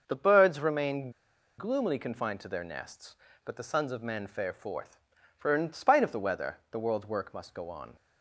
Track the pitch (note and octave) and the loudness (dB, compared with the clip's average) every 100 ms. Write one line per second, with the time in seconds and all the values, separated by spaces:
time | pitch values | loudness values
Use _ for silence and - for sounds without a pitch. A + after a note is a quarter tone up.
0 | _ C3 G3 G3+ F#3+ C#3+ D#3 D3 C#3+ C#3 | _ 0 6 8 8 6 0 0 0 -2
1 | C3 - _ _ _ - G3+ C4+ A3 C#3 | -6 -14 _ _ _ -10 -2 0 0 -2
2 | C3 A2+ A2+ G2 G2 F#2 E2+ C#2+ - - | -4 -4 -4 -4 -6 -6 -6 -8 -10 -16
3 | - - - - - A2 - D#3 D3 B2 | -20 -20 -20 -14 -12 -10 -2 -2 0 -4
4 | A#2 A2 G2+ - F#2+ - G#2+ D#2 - _ | -4 -6 -6 -4 -4 -4 -8 -8 -10 _
5 | _ _ _ _ D3+ D3 E3 - - D4 | _ _ _ _ 0 2 0 0 4 6
6 | A#3+ A2+ G2 F2+ C#2 - _ A#2 A2+ G#2+ | 4 0 -2 -2 -4 -8 _ -4 -2 -4
7 | G#2 G#2 - G2 E2+ - E2+ E2 A#1+ A#1+ | -2 -6 -6 -12 -12 -12 -10 -12 -14 -18
8 | _ _ | _ _